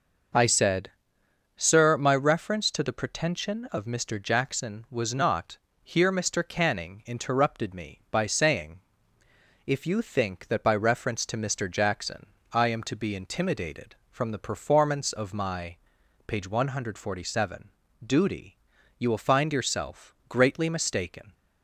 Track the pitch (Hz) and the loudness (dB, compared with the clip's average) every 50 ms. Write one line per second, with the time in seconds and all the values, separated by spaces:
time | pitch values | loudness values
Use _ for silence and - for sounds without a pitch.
0 | _ _ _ _ _ _ - 120 120 117 - - 113 101 95 95 101 - _ _ | _ _ _ _ _ _ 2 4 4 4 4 4 4 4 2 0 -4 -10 _ _
1 | _ _ _ _ _ _ _ _ _ _ _ - - - - 160 156 156 160 123 | _ _ _ _ _ _ _ _ _ _ _ -2 2 6 6 8 8 8 6 6
2 | 139 139 139 135 135 147 156 170 - - 214 214 208 - - - 147 143 - - | 4 4 4 6 4 4 2 2 0 -4 -4 -2 -2 -2 -2 -2 -2 -2 -2 -4
3 | - - - - - 170 175 - - - 208 226 240 262 - 113 98 113 120 117 | -8 -6 -4 -4 -4 -2 -2 -4 -4 -6 -6 -6 -6 -6 -6 -6 -4 -4 -6 -6
4 | - - 113 104 101 - 113 120 131 - - - 131 113 104 110 117 _ 127 117 | -4 -4 -6 -6 0 2 2 2 2 0 -6 -8 -8 -8 -10 -12 -14 _ -4 -4
5 | 117 110 120 131 175 156 95 82 - - - _ _ _ _ _ _ - - 165 | -4 -2 0 0 2 2 0 0 -4 -10 -20 _ _ _ _ _ _ -2 2 4
6 | 180 190 190 185 175 - - 170 165 _ - 165 170 160 123 90 82 85 95 104 | 4 4 4 0 -2 -2 -2 -2 -4 _ -2 0 0 0 0 -2 -6 -10 -12 -16
7 | - - 120 117 - - 127 131 139 147 - - 120 95 92 90 80 92 92 _ | -10 -10 -8 -8 -4 -2 2 4 4 2 2 -6 -8 -6 -6 -10 -12 -12 -16 _
8 | _ _ - 110 110 101 - - 151 156 143 92 76 78 85 95 _ _ _ _ | _ _ 0 0 0 0 0 2 2 2 2 0 -4 -10 -16 -20 _ _ _ _
9 | _ _ _ _ _ _ _ _ _ _ _ _ _ - 135 135 - 160 190 226 | _ _ _ _ _ _ _ _ _ _ _ _ _ -2 -2 -2 0 -2 -2 -2
10 | 226 - - 139 117 98 92 _ - _ 117 104 - 113 107 104 104 113 123 - | -4 -2 0 0 0 0 -4 _ -6 _ -4 2 2 2 2 4 2 2 0 2
11 | - 131 117 - - - - 113 107 104 - - 104 92 87 - 104 104 101 _ | -2 -6 -4 -4 -6 -6 -6 -6 -4 -4 -4 -4 -4 -4 0 2 2 2 0 _
12 | - - - - - _ _ _ _ _ - 120 120 117 117 113 113 - 117 104 | -6 -10 -10 -12 -18 _ _ _ _ _ 0 2 2 2 0 -4 -6 -8 -8 -6
13 | 120 107 101 95 95 _ - - 180 190 160 - 92 80 71 - - - - _ | -4 -4 -4 -6 -8 _ -4 -2 -2 -2 -2 -4 -4 -8 -8 -12 -16 -18 -20 _
14 | _ _ _ - 123 113 107 98 - - 104 - - - 147 151 147 147 143 143 | _ _ _ -6 -6 -6 -6 -8 -6 -8 -8 -8 0 4 4 6 6 4 0 -2
15 | 135 - - - 110 92 98 101 98 95 92 90 87 85 85 _ _ _ _ _ | -4 -6 -6 -6 -8 -6 -4 -4 -4 -4 -4 -6 -8 -10 -12 _ _ _ _ _
16 | _ _ _ _ _ - 117 107 95 95 101 117 135 143 131 139 123 110 - - | _ _ _ _ _ -6 -6 -6 -4 -2 -2 -2 -2 0 -4 -6 -6 -8 -10 -8
17 | - 107 95 92 85 - - 113 104 87 90 - - - _ _ _ _ _ _ | -8 -8 -6 -6 -8 -4 0 0 -2 -2 -4 -14 -16 -20 _ _ _ _ _ _
18 | 120 110 131 151 196 - 92 - - - _ _ _ _ _ _ _ _ _ _ | -2 2 4 4 4 2 -2 -6 -10 -18 _ _ _ _ _ _ _ _ _ _
19 | 120 120 113 101 - - 131 135 151 160 147 131 - - - 95 76 67 - - | 0 0 0 0 2 2 4 4 2 0 -2 -2 -2 -2 -4 -4 -6 -6 -10 -18
20 | - - _ _ _ _ - 120 127 135 - - 160 165 165 160 - - - 107 | -20 -20 _ _ _ _ 4 6 6 6 4 0 -4 -2 -2 -4 -4 -2 -2 -2
21 | 92 85 - - - 98 _ _ _ _ _ _ | -4 -4 -10 -18 -20 -20 _ _ _ _ _ _